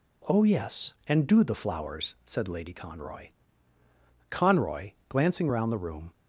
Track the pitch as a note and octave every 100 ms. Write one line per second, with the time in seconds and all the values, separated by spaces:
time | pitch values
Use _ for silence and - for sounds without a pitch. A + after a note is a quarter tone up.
0 | _ _ - G3 G#3+ D#3+ - - - -
1 | - D3+ C#3+ A3 F#3+ G#2+ G#2 D#2+ D2 D#2
2 | - - - - F#2+ E2+ E2 F2+ F2 D#2+
3 | C#2+ - - _ _ _ _ _ _ _
4 | _ _ _ - F3+ F#3 F2+ D2 G2 _
5 | _ C3+ E3 - D#3+ A#2+ A2+ A2+ F2 D#2
6 | E2 _